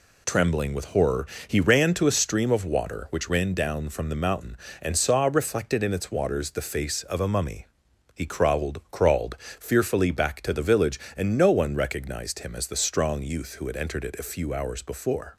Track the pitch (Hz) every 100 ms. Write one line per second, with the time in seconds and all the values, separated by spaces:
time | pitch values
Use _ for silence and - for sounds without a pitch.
0 | _ _ - - 87 78 71 69 - 101
1 | 78 65 - - - 104 92 123 165 175
2 | 151 - - 107 120 117 90 71 55 -
3 | - 82 - 87 95 90 76 76 76 -
4 | 80 76 92 95 58 58 - - 78 85
5 | - 127 139 147 - 120 107 120 104 92
6 | - - 69 71 71 - - 76 76 -
7 | - 90 98 104 76 52 - _ _ _
8 | _ - 73 - 78 73 71 69 _ -
9 | 87 65 58 - - - - 120 113 101
10 | 92 82 76 - - 76 73 113 78 69
11 | - - 95 117 190 127 76 71 67 73
12 | 65 60 60 - 62 57 - - - -
13 | 78 76 67 80 65 - 67 69 78 78
14 | - - - - 76 67 67 62 - -
15 | 127 131 -